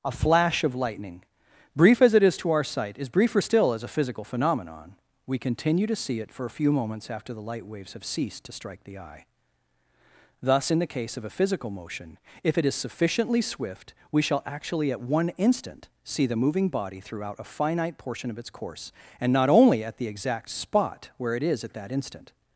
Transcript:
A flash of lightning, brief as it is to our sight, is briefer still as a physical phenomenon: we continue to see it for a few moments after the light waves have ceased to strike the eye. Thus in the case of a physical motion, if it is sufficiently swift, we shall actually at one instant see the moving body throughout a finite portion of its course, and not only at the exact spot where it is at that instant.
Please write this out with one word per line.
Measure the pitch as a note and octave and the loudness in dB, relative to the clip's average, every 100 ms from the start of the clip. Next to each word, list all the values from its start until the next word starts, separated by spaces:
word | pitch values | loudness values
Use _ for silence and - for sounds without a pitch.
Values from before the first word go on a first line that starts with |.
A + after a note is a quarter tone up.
A | C3 | -6
flash | A#2 D3+ E3 E3+ - | 0 4 4 4 2
of | D3+ | 0
lightning, | B2+ B2 G2 G2+ F2 _ _ _ _ _ | 0 -4 -6 -12 -14 _ _ _ _ _
brief | C#3 F#3 A#3+ | 6 8 10
as | B3 | 8
it | G#3+ | 8
is | F#3+ - | 6 4
to | E3+ | 0
our | D#3 | 0
sight, | C#3 - G#2+ G#2 | 0 -4 -6 -8
is | C3 | 0
briefer | F3 A3+ G#3+ | 2 4 2
still | - A3+ D#3+ | 2 4 4
as | A2+ | 0
a | A2+ | -4
physical | - B2+ A2 | -2 -2 -4
phenomenon: | G2+ A#2+ D3 C#3 E2 D#2+ D#2+ G2+ _ _ - | -6 -2 0 0 -4 -14 -18 -20 _ _ -6
we | C3 | -4
continue | C3 A#2 D#3 E3+ G#3+ | -2 -2 0 0 0
to | A3+ | -4
see | - A2+ | -4 -6
it | G#2+ | -6
for | - A#2+ | -8 -10
a | - | 0
few | D3 | 2
moments | D3 A2 A2 - | 2 -2 -6 -10
after | A2 - | -10 -10
the | A2 | -10
light | G#2 A#2 G2 | -8 -8 -10
waves | G#2+ F#2+ | -12 -12
have | G#2+ | -14
ceased | - - A#2+ - | -8 -4 -4 -6
to | - | -16
strike | - G#2 F2 | -12 -12 -14
the | - G2 | -14 -14
eye. | E2 D2 _ _ _ _ _ _ _ _ _ _ _ _ | -14 -18 _ _ _ _ _ _ _ _ _ _ _ _
Thus | B2+ C3+ - | 2 2 2
in | E3 | 0
the | F3 | 0
case | C3 A2+ - | -4 -6 -8
of | |
a | G#2+ | -10
physical | - F#3+ F#3+ A#2 | -2 0 0 -4
motion, | G2 E2+ - E2+ - _ - | -8 -10 -14 -14 -20 _ -4
if | E3+ C#3 | 0 2
it | |
is | C#3 | 0
sufficiently | - B2+ - E3+ - A3 A#3 | -2 -8 0 0 2 0 0
swift, | - - A2 F#2 - _ _ | 0 -6 -8 -8 -18 _ _
we | D3+ | 0
shall | D3 C#3 | 2 -2
actually | - D3 - E3 D3 | -2 -10 -6 -2 -2
at | A2+ | -2
one | A#2+ D#3 E3 - | 0 0 0 2
instant | G#3+ B3 - D2+ - _ | 2 2 -2 -16 -20 _
see | - - B2+ | -8 0 0
the | A2+ | 2
moving | C3 F3 F#3+ | 2 2 0
body | B2+ G2 F#2+ | -2 -6 -10
throughout | - A2 G#2 G#2 | -10 -8 -8 -10
a | - | -14
finite | - D3+ E3+ E3 C#3+ | -2 0 0 -4 -6
portion | - A#2 A#2+ | -10 -6 -6
of | A2+ | -8
its | - | -12
course, | - G2 D#2+ - _ - - | -12 -12 -12 -18 _ -20 -4
and | B2 | 2
not | C3 C3 | 4 6
only | F3+ C4 A2+ | 8 8 6
at | A2 - | -2 -6
the | A2+ | -6
exact | G#2 C3+ A2+ - | -4 -4 -6 -8
spot | - - G#3 E3+ - - _ | -12 0 0 0 -6 -20 _
where | B2 | -4
it | A#2+ | -2
is | D#3 B2+ | -2 -2
at | A2 | -4
that | A2 G2 | -10 -6
instant. | C3+ - - - _ _ | -6 -6 -14 -20 _ _